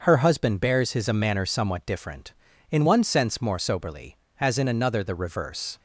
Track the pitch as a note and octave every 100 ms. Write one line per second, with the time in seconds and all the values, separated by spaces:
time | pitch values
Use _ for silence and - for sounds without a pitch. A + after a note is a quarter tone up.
0 | - D3 E3 D3+ B2 G2 C3 C3 B2 B2
1 | G#2+ G#2+ G#2+ G2+ F#2 - G#2 F2+ - F#2+
2 | - C#2 - _ _ _ _ D3+ D#3 A3+
3 | A3 D#3 A#2 - A2+ F2+ - F#2+ F2 D2
4 | - _ _ _ C3+ A#2+ C3 A#2 B2+ A2+
5 | F#2+ F2 F2+ - C#2+ - - -